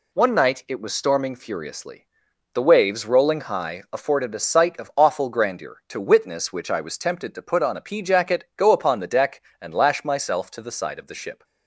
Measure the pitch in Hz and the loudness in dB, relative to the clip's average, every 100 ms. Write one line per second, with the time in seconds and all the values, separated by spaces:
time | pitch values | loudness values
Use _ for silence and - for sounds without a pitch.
0 | _ 170 247 208 131 135 - 123 104 - | _ 0 2 4 2 0 -8 -8 -6 -4
1 | 143 139 135 123 - 92 73 - 69 - | 0 0 -2 -10 -8 -8 -8 -12 -16 -18
2 | _ _ _ _ _ 123 135 151 98 104 | _ _ _ _ _ 0 6 6 6 -2
3 | 107 127 147 156 - 98 82 90 _ - | 2 2 4 -2 -6 -6 -6 -10 _ -10
4 | - 143 123 104 - 160 175 - 110 - | -2 -2 -2 -6 0 2 2 -2 -6 4
5 | 151 - 135 117 101 90 69 - _ 113 | 4 4 -4 0 0 -2 -14 -18 _ -8
6 | 101 220 98 85 - 90 82 87 80 - | 4 4 4 -8 -6 -8 -4 -4 -4 -6
7 | 170 180 113 92 - 175 139 - - 208 | -6 -6 -10 -12 -4 -2 0 -4 -8 -10
8 | 185 185 175 175 _ - 202 190 151 117 | 0 0 2 -4 _ 2 4 4 2 0
9 | 90 117 139 - _ _ 85 82 139 - | 0 0 0 -4 _ _ -8 2 2 2
10 | 147 139 - 92 92 - 113 - 80 73 | -4 -4 -2 -4 -4 -12 -12 -8 -8 -8
11 | 73 80 - - _ _ | -14 -14 -14 -14 _ _